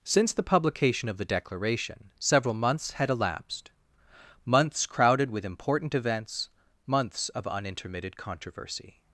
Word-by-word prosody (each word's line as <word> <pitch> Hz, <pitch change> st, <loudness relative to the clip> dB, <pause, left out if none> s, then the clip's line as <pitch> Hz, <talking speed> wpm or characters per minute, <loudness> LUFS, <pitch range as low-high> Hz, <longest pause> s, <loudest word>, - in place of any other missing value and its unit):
Since 220 Hz, +3 st, +4 dB
the 220 Hz, -, -2 dB
publication 150 Hz, -, +3 dB
of 105 Hz, -, -5 dB
the 100 Hz, -2 st, -6 dB
Declaration 110 Hz, 0 st, -3 dB
several 135 Hz, -6 st, +4 dB
months 120 Hz, +7 st, 0 dB
had 135 Hz, -1 st, 0 dB
elapsed, 105 Hz, -, -3 dB, 0.8 s
months 135 Hz, +5 st, +4 dB
crowded 130 Hz, +2 st, +5 dB
with 105 Hz, -3 st, -5 dB
important 140 Hz, -, -2 dB
events, 115 Hz, -5 st, -2 dB, 0.4 s
months 135 Hz, -4 st, 0 dB
of -, -, -8 dB
unintermitted 95 Hz, -2 st, -7 dB
controversy. -, -, -10 dB
120 Hz, 125 wpm, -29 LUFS, 105-140 Hz, 0.8 s, crowded